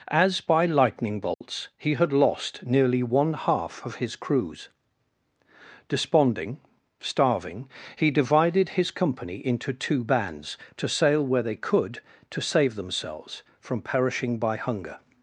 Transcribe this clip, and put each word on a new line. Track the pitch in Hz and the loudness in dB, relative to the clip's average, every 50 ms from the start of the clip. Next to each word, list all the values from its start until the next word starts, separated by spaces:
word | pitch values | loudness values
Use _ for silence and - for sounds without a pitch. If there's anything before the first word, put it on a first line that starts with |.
| _ | _
As | - - 156 180 190 185 - | 0 2 4 4 4 2 -2
by | - - 165 160 175 | 0 2 2 2 2
lightning | 175 160 143 131 110 - - 117 104 104 104 | 2 4 4 4 4 2 -2 -4 -4 -4 -4
bolts | 90 87 87 _ - - - - - - _ | -4 -4 -6 _ -8 -14 -12 -12 -14 -16 _
he | _ - 151 147 | _ -4 -2 2
had | 123 170 156 | 2 0 2
lost | 139 143 143 117 82 - - - - - - | 4 4 4 4 2 -2 -8 -10 -10 -10 -4
nearly | 127 123 135 135 127 123 127 123 | 0 2 4 4 4 2 0 0
one | 117 120 135 147 160 156 | 2 2 2 2 2 -2
half | 143 - - 156 101 82 - - - - | -2 0 0 0 0 -2 -6 -10 -10 -10
of | 120 - | -10 -6
his | - 127 110 - | -6 -6 -6 -6
crews. | _ - - 147 131 98 80 76 - - - _ _ _ _ _ _ _ _ _ _ _ _ _ _ _ _ _ - - - - - _ | _ -2 0 0 0 0 -2 -8 -14 -18 -20 _ _ _ _ _ _ _ _ _ _ _ _ _ _ _ _ _ -20 -20 -20 -20 -20 _
Desponding, | _ 147 135 - - - 160 143 127 107 95 82 98 135 - _ _ _ _ _ _ _ _ | _ -4 -4 -2 2 4 4 4 4 2 0 -4 -6 -8 -10 _ _ _ _ _ _ _ _
starving, | - - - - 139 131 113 90 82 85 85 107 131 - - - - - - | -12 -6 0 2 4 4 2 0 -2 -8 -10 -10 -12 -12 -16 -18 -18 -18 -2
he | - 160 156 | 0 0 2
divided | 131 135 127 123 147 151 165 170 165 190 185 175 | 4 2 2 4 4 4 4 4 4 2 0 2
his | - 185 175 - | 0 -2 -2 -2
company | - - 185 156 127 - - 87 90 107 - | 0 0 0 0 0 -2 -6 -8 -8 -4 -2
into | 135 120 117 - - 131 | -2 -2 0 -2 -6 -6
two | - - - 156 131 117 | -6 -2 -2 0 0 2
bands, | 110 135 120 104 90 78 73 73 - - - - - _ | 2 0 0 0 -4 -8 -10 -12 -14 -16 -16 -18 -20 _
to | - - | -6 -6
sail | 127 - - 165 143 147 151 143 | -4 0 2 2 4 4 2 2
where | 131 131 127 110 | 2 0 0 0
they | 113 107 | -2 -6
could, | - - - - 185 101 98 117 - _ - - _ _ _ | -6 -2 2 2 2 2 0 -6 -12 _ -20 -20 _ _ _
to | - - | -8 -6
save | - - - 165 143 127 107 | -6 0 2 2 2 2 0
themselves | 104 92 92 90 - - 82 78 78 - - - - _ _ _ _ | -4 -8 -6 -6 -6 -6 -8 -10 -12 -12 -14 -18 -18 _ _ _ _
from | _ - 131 107 | _ -6 -6 -6
perishing | - - - 131 127 127 - - 131 120 120 110 | -4 -2 0 0 0 0 0 -2 -4 -4 -2 -2
by | 117 110 110 | -2 -2 -2
hunger. | 110 - - 117 101 85 - - - _ _ _ _ | -2 -4 -4 -4 -4 -6 -10 -14 -16 _ _ _ _